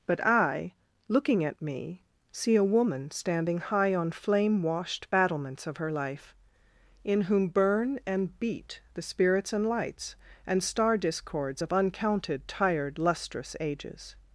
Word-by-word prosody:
But 175 - 0
I 220 -5 +3 0.3
looking 255 - +3
at 150 +2 -4
Me 155 +5 -7 0.3
see 230 -2 +2
a 210 - +6
woman 195 - +2
standing 170 -1 -1
high 195 +1 +2
on 170 -2 0
flame 205 +1 +2
washed 165 +2 -3
battlements 160 -8 +1
of 155 -1 -7
her 155 -1 -3
life 140 -1 -6 0.7
in 205 0 +2
whom 195 -1 +2
burn 205 - +2
and 190 -2 -2
beat 230 -2 -6
the 170 - -7
spirits 190 +3 +2
and 215 +1 +1
lights 230 0 -3 0.3
and 185 0 +1
star 225 +3 +3
discords 160 -6 -3
of 170 +1 -3
uncounted 190 - 0
tired 160 -7 0
lustrous 170 0 -2
ages. 150 -3 -7
185 Hz, 140 wpm, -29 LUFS, 160-205 Hz, 0.7 s, a